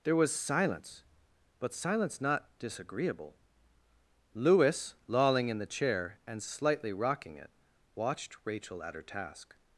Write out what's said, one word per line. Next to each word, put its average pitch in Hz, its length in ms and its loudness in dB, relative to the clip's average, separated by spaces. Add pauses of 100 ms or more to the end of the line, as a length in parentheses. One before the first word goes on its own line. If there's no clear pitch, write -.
There 160 120 2
was 156 200 6
silence, 143 680 0 (560)
but 123 140 -4
silence 202 460 -2
not - 380 -2
disagreeable. 95 800 -6 (960)
Louis, 151 640 4 (120)
lolling 127 420 4
in 110 100 -4
the 101 80 -4
chair, 101 580 -2
and 110 160 -10
slightly 143 520 -2
rocking 98 440 -4
it, 69 140 -18 (440)
watched 120 500 -4
Rachel 101 380 -8
at 82 120 -10
her 78 80 -10
task. - 520 -10 (220)